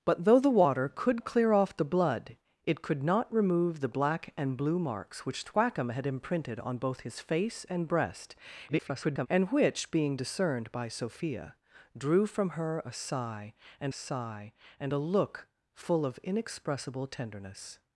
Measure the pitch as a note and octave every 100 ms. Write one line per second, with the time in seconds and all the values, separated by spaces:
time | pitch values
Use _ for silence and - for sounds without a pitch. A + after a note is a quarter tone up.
0 | - E3+ F3 B3+ C#4 A3+ D3+ C3 C3+ -
1 | B3 A#3 - A#3+ A3+ G3+ F#3+ - D3 F3
2 | E3+ A2+ - - _ _ - D3+ - D3
3 | D3 G3+ - A3+ G3 E3+ F3 D#3+ C3+ C3
4 | C#3+ E3 - - C3+ B2+ C#3+ F3 D#3 G#2
5 | - - - - - G#3 A#3+ F#3+ A#2+ A#2+
6 | C3+ C3 - F3 C#3 A2 - B2 C3 B2+
7 | B2 - - D#3+ A3 - - F3+ E3 E3
8 | G#2+ - - - - - - D#3 - F3+
9 | D#3+ C#3 B2+ F#3 F#3 C#4+ F3+ - - E3
10 | D3 C3+ B2+ - F3+ B2 A2 B2 A#2 -
11 | A#2+ - E3 A#2+ - - _ - - A#2+
12 | C3+ F3 G#3 - F#3+ D#3 D#3+ D#3+ - -
13 | - C#3 A#2 G#2+ G#2 _ - - C#3+ -
14 | - C3+ A#2 G#2+ G#2+ _ - - C#3 C#3+
15 | D3+ G3 D3 - - _ _ - - E3
16 | C#3+ - F#3 G#3 A3+ - - C#3 - C3
17 | C3+ - A#2 G#2 G2 G2 - - _